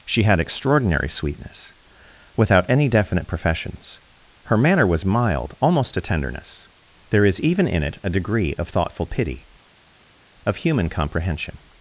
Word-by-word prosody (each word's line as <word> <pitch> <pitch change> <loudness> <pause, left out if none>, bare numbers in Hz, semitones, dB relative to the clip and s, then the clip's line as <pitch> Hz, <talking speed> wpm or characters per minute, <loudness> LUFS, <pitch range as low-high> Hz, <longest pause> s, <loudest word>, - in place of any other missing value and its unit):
She 115 - +2
had 100 -4 +5
extraordinary 120 - +1
sweetness, 75 -2 -4 0.6
without 95 -5 +5
any 140 +3 +4
definite 105 -7 +1
professions; 80 0 -4 0.4
her 115 - +1
manner 160 - +5
was 85 +1 0
mild 100 - 0
almost - - +3
to - - 0
tenderness; 65 -5 -5 0.4
there 105 -1 +5
is 100 -2 +3
even 175 +3 +2
in 85 - -1
it 75 +2 -5
a 100 - -3
degree 95 -3 -1
of - - -4
thoughtful - - -2
pity, - - -5 1.0
of - - -1
human 135 - 0
comprehension. 80 +2 -4
95 Hz, 140 wpm, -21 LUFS, 80-120 Hz, 1.0 s, had